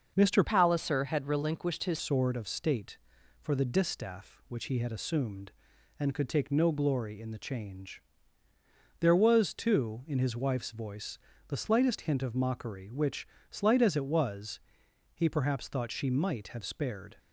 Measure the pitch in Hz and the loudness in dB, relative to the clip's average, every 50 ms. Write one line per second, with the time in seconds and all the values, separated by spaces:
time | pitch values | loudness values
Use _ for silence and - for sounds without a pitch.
0 | _ _ _ 196 202 196 - - 170 - 226 196 180 170 175 160 - - 151 135 | _ _ _ 4 4 6 6 4 4 4 6 6 6 6 4 0 0 0 0 0
1 | 139 - 160 147 135 143 147 147 143 156 160 - - 175 156 - - 180 165 - | 0 0 -2 -2 0 0 0 0 0 0 -2 -2 -2 -4 -4 -2 -4 -4 -4 -4
2 | - - 147 131 127 127 123 123 107 - - - - 160 143 110 98 - - _ | -2 0 2 2 2 2 0 -2 -6 -6 -10 -2 0 0 0 0 -2 -10 -18 _
3 | _ _ _ _ - - _ _ _ - 147 131 135 127 123 190 - - - - | _ _ _ _ -20 -20 _ _ _ -2 0 0 0 2 2 0 0 0 -4 -8
4 | - 95 92 92 - - - _ _ _ 120 117 - - 135 120 120 120 113 107 | -8 -10 -10 -12 -14 -18 -20 _ _ _ -8 -8 -4 -2 -2 -2 -2 -4 -6 -6
5 | - - 165 151 131 110 98 95 98 - _ _ _ _ _ _ _ _ _ _ | -6 -2 0 0 0 -2 -4 -8 -12 -14 _ _ _ _ _ _ _ _ _ _
6 | 147 139 - - 143 - - 151 131 - 143 151 165 170 151 143 143 143 135 127 | -2 -2 0 -2 -4 0 0 0 0 2 2 2 2 2 2 2 0 0 0 0
7 | 113 107 107 98 113 110 110 107 - - 135 120 107 101 95 95 95 - - - | -2 -4 -8 -8 -8 -8 -8 -8 -6 -6 -6 -6 -6 -6 -8 -10 -12 -14 -16 -18
8 | _ _ _ _ _ _ _ _ _ _ _ _ _ _ _ _ _ _ _ _ | _ _ _ _ _ _ _ _ _ _ _ _ _ _ _ _ _ _ _ _
9 | 165 170 170 180 214 226 233 226 202 - - - - 226 226 151 120 110 110 120 | 4 6 6 8 6 6 6 6 4 2 -4 -2 2 4 4 4 2 0 -6 -8
10 | 135 160 147 127 127 127 110 120 131 135 131 123 - - 113 110 113 104 101 104 | -6 -2 0 0 0 0 0 0 0 0 0 -2 -4 -8 -8 -8 -8 -8 -8 -10
11 | - - - - _ - - - - - 147 120 - - 214 240 262 262 - - | -10 -12 -12 -14 _ -20 -20 -20 -8 -8 -6 -6 0 2 2 4 4 2 0 -2
12 | - - 147 127 135 123 110 127 127 127 123 - - 120 101 95 92 101 117 139 | -2 -2 0 0 0 -2 0 0 0 0 -2 -2 -6 -8 -8 -8 -12 -10 -4 -2
13 | 151 139 - - - - - - _ _ - - 202 208 240 254 240 202 135 143 | -2 -2 -2 -6 -12 -14 -20 -20 _ _ -8 0 2 2 4 4 4 2 2 0
14 | 135 135 156 165 139 110 101 101 104 107 - - _ _ _ _ _ _ _ _ | -2 0 0 0 0 0 -4 -8 -10 -12 -14 -14 _ _ _ _ _ _ _ _
15 | _ _ _ _ 170 156 - 151 131 147 139 127 - - - 135 120 117 - - | _ _ _ _ 0 2 2 2 0 0 -2 -2 -4 -6 -4 -4 -4 -4 -4 -2
16 | - 131 123 135 170 196 147 110 104 - - 117 - - - - 151 127 107 98 | 0 0 2 2 0 0 -2 -4 -6 -8 -10 -8 -8 -8 -4 -4 -4 -4 -4 -6
17 | 92 95 - - _ _ | -10 -14 -18 -20 _ _